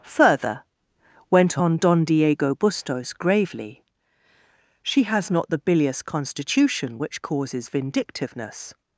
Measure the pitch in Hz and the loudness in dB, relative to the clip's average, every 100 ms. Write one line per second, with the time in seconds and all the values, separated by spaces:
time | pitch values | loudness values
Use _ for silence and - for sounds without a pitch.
0 | - - 269 147 113 107 _ _ _ _ | -8 4 6 6 0 -6 _ _ _ _
1 | _ _ _ 185 180 - 175 165 180 170 | _ _ _ 4 4 2 0 2 4 4
2 | 160 156 156 147 139 139 208 - - 175 | 4 4 2 2 0 0 0 -2 -6 -8
3 | - - 170 208 190 113 107 123 _ _ | -8 -4 0 0 -2 -6 -14 -16 _ _
4 | _ _ _ _ _ _ _ _ - 285 | _ _ _ _ _ _ _ _ -2 0
5 | 208 214 - 175 - 156 - 175 143 127 | 2 -2 0 -2 -2 -4 0 2 0 -2
6 | - 156 135 - 139 - 285 - 131 117 | -6 -6 -6 -10 -4 0 0 0 -8 -8
7 | 151 - - 143 135 127 117 139 135 269 | -10 -10 -6 -6 -4 -8 -6 -6 -4 -4
8 | - - 131 123 110 - - - _ | -6 -8 -10 -8 -14 -14 -20 -20 _